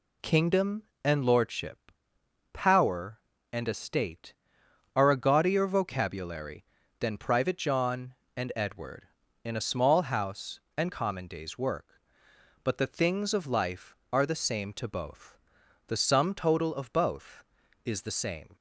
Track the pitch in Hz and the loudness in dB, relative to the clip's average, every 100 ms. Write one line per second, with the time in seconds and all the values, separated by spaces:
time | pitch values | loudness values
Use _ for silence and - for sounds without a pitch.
0 | _ _ - 160 170 185 196 208 - _ | _ _ 2 2 4 2 2 -4 -10 _
1 | 143 147 123 123 113 - - - _ _ | 0 2 4 4 4 -4 -10 -14 _ _
2 | _ _ _ _ _ - 190 190 123 87 | _ _ _ _ _ 0 4 6 4 0
3 | 95 110 _ _ _ 120 113 107 - 151 | -8 -14 _ _ _ -4 -4 -4 -4 -2
4 | 101 80 - _ _ _ _ _ _ 135 | -2 -6 -20 _ _ _ _ _ _ 4
5 | 139 135 135 147 175 196 196 196 185 135 | 4 6 4 4 4 2 2 0 0 -2
6 | 98 95 87 80 76 76 _ _ _ _ | -2 -2 -6 -8 -8 -12 _ _ _ _
7 | 117 104 - 123 139 180 151 135 127 123 | -4 -4 0 2 2 -2 -2 0 0 -4
8 | 127 - _ - 127 113 101 - 67 - | -10 -18 _ -8 -6 -2 -4 -4 -12 -12
9 | _ _ _ _ 117 110 - 123 127 165 | _ _ _ _ -6 -4 -4 2 4 4
10 | 139 117 98 98 - - _ - 175 - | 4 -2 -2 -8 -14 -16 _ -4 -4 -2
11 | 110 95 92 82 82 - 127 92 _ _ | -4 -4 -8 -10 -10 -6 -4 -4 _ _
12 | _ _ _ _ _ _ - - 135 - | _ _ _ _ _ _ -4 -2 -4 0
13 | 170 190 202 208 147 117 90 90 - _ | 0 0 -2 -2 0 0 0 -6 -14 _
14 | _ 131 143 160 - 110 101 - 117 92 | _ 0 0 -2 -2 -4 -6 -6 -6 -6
15 | 76 - - _ _ _ _ _ _ 113 | -8 -14 -20 _ _ _ _ _ _ -2
16 | - 135 165 196 165 160 160 139 135 165 | 2 4 2 0 0 2 0 -4 -2 0
17 | 151 71 - - _ _ _ _ 123 104 | 0 -4 -14 -20 _ _ _ _ -6 -6
18 | - - 110 80 73 92 | -6 -6 -6 -8 -14 -20